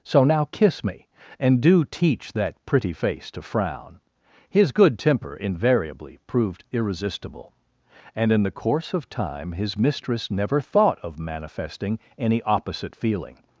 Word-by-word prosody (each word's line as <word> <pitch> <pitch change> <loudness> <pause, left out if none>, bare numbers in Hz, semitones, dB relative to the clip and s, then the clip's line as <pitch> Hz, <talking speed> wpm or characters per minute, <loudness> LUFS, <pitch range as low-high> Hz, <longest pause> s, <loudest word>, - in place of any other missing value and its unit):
So 140 -3 +5
now 150 +2 +4
kiss 205 +2 +2
me, 105 -4 -6 0.3
and 130 -2 +4
do 170 +1 +7
teach 155 - -1
that - - -2
pretty - - +1
face - - -4
to - - -11
frown." - - -4 0.5
His 205 +1 +5
good 185 - +6
temper 140 +2 0
invariably 95 - -1
proved 105 -7 -1
irresistible; 100 -5 -5 0.6
and 110 0 +2
in 110 -2 +4
the 95 - -1
course 150 - -2
of 175 -6 -3
time 85 - -6
his 100 +3 -4
mistress 120 -1 -1
never 105 +8 0
thought 205 +8 +3
of 80 -2 -11
manifesting 80 +6 -6 0.2
any 115 -3 +1
opposite 105 -1 -2
feeling. 105 -7 -3
115 Hz, 145 wpm, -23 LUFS, 100-145 Hz, 0.6 s, do